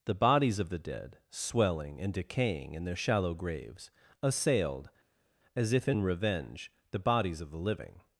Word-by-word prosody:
The 110 - 0
bodies 135 +1 +6
of 100 -6 -2
the 90 - -5
dead, 75 - -10
swelling 80 -10 0
and 100 +1 -3
decaying 95 - -2
in 80 +2 -7
their 90 0 -4
shallow 90 -1 +1
graves, 80 -4 -8 0.3
assailed, 70 - +2 0.7
as 120 -1 +1
if 130 +1 +3
in 110 -7 +3
revenge, 95 0 -2 0.2
the 105 - -1
bodies 95 -6 +2
of 80 -4 -11
the 80 - -10
living. 105 +1 -5
95 Hz, 160 wpm, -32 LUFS, 80-110 Hz, 0.7 s, bodies